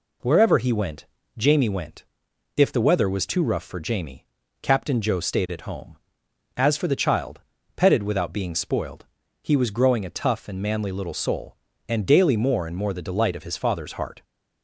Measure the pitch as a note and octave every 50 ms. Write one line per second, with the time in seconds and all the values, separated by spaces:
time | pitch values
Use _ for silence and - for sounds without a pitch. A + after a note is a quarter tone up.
0 | _ _ _ _ - A#2+ D3 F#3 A3+ G#3 F3 A#2+ A2 B2+ A#2 G#2 G2+ E2 D2 -
1 | - _ _ _ _ _ _ A2 G#2+ C#3+ D3+ D3+ B2+ G#2+ G2 F#2 D#2+ - - -
2 | _ _ _ _ _ _ _ _ _ _ _ - C#3+ - - B2+ A2 C3+ F3+ E3
3 | G#2+ F#2+ F#2+ G2 - - - F3+ D#3+ A#2+ G2 E2+ - - - F2+ D#2+ - A#2 G2
4 | E2 C#2+ C2 B1+ _ _ _ _ _ _ _ _ - - C3+ C3 - - C3 A#2
5 | G2+ G#2+ G2 F2 - - - A2+ F#2 - F2 E2 - - F2 C#2 - E2+ D#2+ _
6 | _ _ _ _ _ _ _ _ _ _ _ - C3 D3 D3 - - D#3+ C#3 -
7 | - D#3 B2+ F2+ C#2 A#1+ D2 - _ _ _ _ _ _ _ - F3+ F#3+ D#3 A2+
8 | G2+ G2+ G2+ G2 F2 E2 E2+ G#2 F#2+ F2 E2 - - _ C#3 A2+ D#2+ C#2 C#2+ -
9 | - _ _ _ _ _ _ _ _ - D3+ C3+ B2+ A2 G2+ A#2 B2+ C3 B2+ A2+
10 | G2 F2 - - - C3+ A#2 - - - F#2+ F#2+ G2 G#2 G#2+ G#2+ G#2+ G2 F#2 G2
11 | F#2+ E2+ D2+ - - C3 G2+ C#2 A1+ B1 _ _ _ _ _ _ _ - A#2 A2
12 | G2 F2 C#3 F3 F#3+ E3 A#2+ G#2 A2+ C3+ B2+ F#2+ E2+ E2 E2+ F#2 G2+ G#2 F#2 F2+
13 | D#2+ F#2+ F2+ G2+ A2+ G2+ E2 D#2+ - F2 - - - A#2+ G#2 F2 D2+ - - -
14 | C#2+ - - - _ _ _ _ _ _ _ _